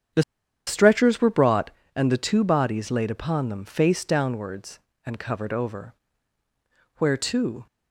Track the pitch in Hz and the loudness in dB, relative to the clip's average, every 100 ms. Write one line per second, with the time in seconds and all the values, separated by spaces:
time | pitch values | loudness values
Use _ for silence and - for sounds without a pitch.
0 | _ - - _ _ _ - - 208 214 | _ -2 -2 _ _ _ -12 4 4 6
1 | 247 220 233 185 127 107 - _ _ - | 2 4 0 4 4 2 -2 _ _ -2
2 | 135 127 - 214 196 151 127 110 107 123 | 0 0 0 0 2 2 0 -2 -2 -2
3 | 113 113 147 160 127 101 98 - 160 180 | -2 -6 -4 -4 -4 -6 -8 0 2 2
4 | - 151 131 117 98 98 - - _ _ | -2 -2 -2 -4 -8 -10 -14 -20 _ _
5 | - 117 - 107 107 113 120 101 117 _ | -12 -10 -8 -6 -4 -4 -6 -8 -16 _
6 | _ _ _ _ _ _ _ _ _ _ | _ _ _ _ _ _ _ _ _ _
7 | 156 135 - 247 202 117 - _ _ | 0 0 -2 -2 -2 -6 -16 _ _